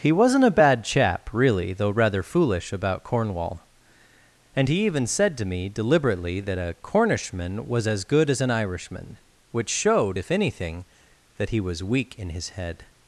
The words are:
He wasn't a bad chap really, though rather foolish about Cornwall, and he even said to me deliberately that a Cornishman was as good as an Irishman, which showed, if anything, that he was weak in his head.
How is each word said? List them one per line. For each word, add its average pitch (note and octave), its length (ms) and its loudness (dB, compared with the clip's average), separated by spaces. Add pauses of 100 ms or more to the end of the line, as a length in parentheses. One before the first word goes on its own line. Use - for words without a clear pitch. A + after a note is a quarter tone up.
He D3 100 2
wasn't B3 320 6
a B3 60 8
bad C#3 340 6
chap G2 480 0
really, G#2 420 2
though G#2 180 0
rather G2+ 320 2
foolish B2 500 0
about F#2+ 300 -4
Cornwall, F#2 560 -4 (960)
and C3+ 120 2
he F3+ 200 0
even E3 180 0
said G3+ 320 0
to A2+ 80 -4
me F#2 240 -4
deliberately G#2+ 680 0
that G2+ 180 -4
a F2 240 -4
Cornishman A2 880 -2
was A#2+ 180 -2
as G#2 180 -2
good D3+ 240 2
as C3+ 140 0
an C3 80 0
Irishman, F#2+ 680 -6 (320)
which A#2 180 -4
showed, C#3 480 2
if F#2+ 160 -6
anything, F#2+ 540 -4 (520)
that G#2 120 -2
he A2+ 100 0
was F2+ 240 -4
weak A#2+ 340 -2
in F#2 120 -8
his E2+ 220 -8
head. E2+ 340 -10 (220)